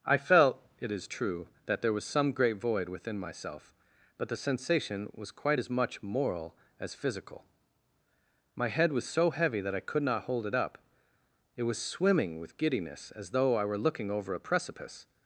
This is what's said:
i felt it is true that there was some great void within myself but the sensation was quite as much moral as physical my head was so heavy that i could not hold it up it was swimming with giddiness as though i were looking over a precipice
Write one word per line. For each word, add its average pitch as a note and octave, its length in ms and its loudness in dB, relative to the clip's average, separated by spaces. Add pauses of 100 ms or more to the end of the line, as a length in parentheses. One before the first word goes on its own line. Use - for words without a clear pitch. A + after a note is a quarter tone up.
i C3+ 120 4
felt D3 420 6 (200)
it A2+ 120 -2
is G2+ 140 -2
true F2+ 420 -2 (200)
that G#2 160 0
there A2+ 100 2
was G#2 100 -2
some C#3+ 280 2
great A#2 260 2
void G2+ 320 0
within G2 300 -6
myself E2 560 -10 (420)
but A#2+ 120 -2
the A2+ 80 -2
sensation B2+ 800 -2
was G#2+ 160 -10
quite D3 300 0
as A#2 140 -2
much B2 320 -2
moral G2+ 520 -2 (240)
as F#2+ 140 -6
physical - 520 -6 (1080)
my A#2+ 140 0
head D3+ 240 2
was B2 140 0
so E3 240 2
heavy D3+ 300 0
that F#2+ 140 -2
i F#2+ 40 -2
could D3 240 -2
not A#2+ 220 0
hold B2 200 -2
it G#2 80 -2
up A#2 240 -2 (760)
it B2 80 -4
was A#2 160 -2
swimming C3+ 600 2
with E2 200 -12
giddiness G2+ 560 -2
as G2 160 -10
though C3 240 4
i G#2 100 2
were G#2 140 -2
looking A2+ 320 -4
over G2 240 -4
a E2+ 40 -6
precipice - 680 -6 (180)